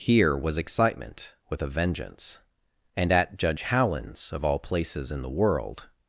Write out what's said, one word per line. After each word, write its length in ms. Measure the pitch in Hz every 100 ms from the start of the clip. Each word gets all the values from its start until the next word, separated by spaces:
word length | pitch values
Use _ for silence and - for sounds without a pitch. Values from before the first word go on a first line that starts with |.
Here 320 | - 117 82
was 220 | 69 78 78
excitement 760 | - - 113 - 55 - - _ _
with 100 | -
a 60 | 71
vengeance! 720 | 73 87 82 50 50 - - _ _ _ _ _ -
And 140 | 87
at 260 | 90 90 101
Judge 240 | 85 78
Howland's, 720 | - 123 120 73 - - -
of 100 | 76
all 140 | 76 71
places 560 | - 87 82 - 67
in 100 | 71
the 80 | 64
world! 600 | 73 107 76 52 - - _